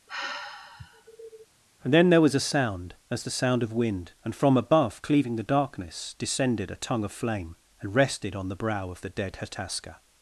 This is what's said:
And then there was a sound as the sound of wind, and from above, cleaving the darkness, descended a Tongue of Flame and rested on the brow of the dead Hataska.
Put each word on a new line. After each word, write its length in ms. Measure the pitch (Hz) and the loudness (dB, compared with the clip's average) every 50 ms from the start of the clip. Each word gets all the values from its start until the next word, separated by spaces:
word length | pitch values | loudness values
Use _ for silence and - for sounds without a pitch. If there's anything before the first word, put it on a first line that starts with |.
| _ _ - - - 1077 - 587 - - - - - - - - - - _ - _ 453 - - - - - - - _ _ _ _ _ _ _ | _ _ -10 -10 -8 -8 -10 -10 -12 -14 -16 -18 -20 -20 -20 -20 -20 -20 _ -20 _ -20 -20 -20 -20 -20 -20 -20 -20 _ _ _ _ _ _ _
And 120 | - 127 135 | 0 6 6
then 160 | 165 175 180 | 8 8 10
there 100 | 170 165 | 8 8
was 140 | 160 143 127 | 8 6 4
a 60 | 131 | 2
sound 540 | - - - 147 131 110 98 90 90 87 - _ _ _ | 0 0 0 0 0 0 -4 -8 -10 -12 -16 _ _ _
as 120 | 123 117 | -8 -6
the 80 | - 135 | -6 -8
sound 320 | - - 131 127 127 120 | -4 -2 0 2 2 2
of 100 | 120 110 | 0 -2
wind, 400 | 113 120 117 113 101 90 87 - - _ | 0 0 0 0 0 -4 -6 -10 -18 _
and 120 | _ 113 110 | _ -10 -4
from 240 | - - 139 131 123 | 2 4 4 4 4
above, 420 | 117 - 160 160 139 107 - - | 4 4 4 4 4 0 -4 -10
cleaving 360 | - - 147 147 127 120 117 | -2 2 2 2 2 0 -4
the 60 | 113 | -6
darkness, 720 | 104 - 135 143 139 131 - - 92 82 - - - - - _ | -2 0 0 0 0 -2 -6 -12 -12 -12 -12 -14 -14 -14 -10 _
descended 520 | 123 - - - 135 127 117 101 98 87 | -8 -6 -2 0 2 2 2 0 -2 -6
a 60 | 92 | -8
Tongue 280 | - - - 135 113 104 | -10 -6 -4 -4 -4 -4
of 80 | 101 | -6
Flame 440 | - - - 117 110 101 87 82 82 _ _ _ _ _ | -6 -6 -4 -4 -4 -4 -6 -10 -14 _ _ _ _ _
and 140 | - 101 98 | -10 0 2
rested 420 | 131 139 127 - - - 101 92 | 2 2 2 0 -6 -8 -8 -6
on 120 | 98 95 95 | -6 -6 -6
the 80 | 98 | -6
brow 360 | 92 113 110 107 101 95 92 | -4 -4 -2 -2 -4 -6 -8
of 100 | 90 - | -10 -10
the 100 | - 95 | -12 -8
dead 240 | - - 101 95 - | -6 -6 -6 -6 -6
Hataska. 600 | - 107 - - - 98 85 - - - 90 85 - _ _ _ _ | -10 -12 -10 -8 -10 -8 -8 -8 -10 -10 -14 -18 -20 _ _ _ _